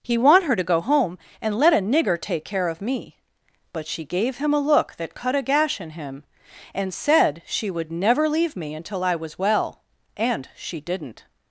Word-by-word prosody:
He 235 0 0
want 305 +10 +7
her 265 -6 +2
to 185 - 0
go 170 -1 +2
home 245 - +2 0.2
and 220 -1 -2
let 325 +4 +7
a - - +6
nigger 215 - +2
take 170 -5 -4
care 190 -1 -2
of 165 +1 -5
me, 250 +5 -5 0.5
but 160 -3 -7
she 160 - -4
gave 200 - -2
him 295 +1 0
a 295 - +3
look 295 +1 +2
that 165 -1 -7
cut 255 +2 -2
a 280 - +2
gash 285 -1 +2
in 165 -4 -9
him, 145 -3 -10 0.5
and 190 -1 -3
said 170 - +3
she 210 - -2
would 165 -3 -5
never 230 - +3
leave 315 +1 0
me 155 -5 -6
until 180 +4 -6
I 180 -1 +2
was 160 -2 -8
well, 205 +3 0 0.4
and 225 - -1
she 165 -4 -7
didn't. 155 - -7
195 Hz, 210 wpm, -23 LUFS, 165-270 Hz, 0.5 s, want